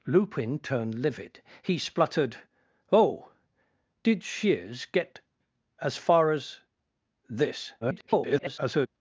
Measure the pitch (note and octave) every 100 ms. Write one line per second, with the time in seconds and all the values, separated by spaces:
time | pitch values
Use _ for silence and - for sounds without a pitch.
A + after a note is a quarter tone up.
0 | - E3 G#3 - A2+ D3 - C3 A2+ A2+
1 | D3 - - - _ - - E3 - -
2 | D#3 - C3 - - _ _ _ _ G#3
3 | F3 - - _ _ _ _ _ _ _
4 | - G3+ - - G#3 A#2+ F#2 B2 - F#3
5 | - - _ _ _ _ _ _ D3 -
6 | - E3+ D#3+ D#3 - - _ _ _ _
7 | _ _ _ A2+ C#3+ - - - A#2 F3+
8 | - F#3 - C#3+ D#3 - C3 D#3 B2+ _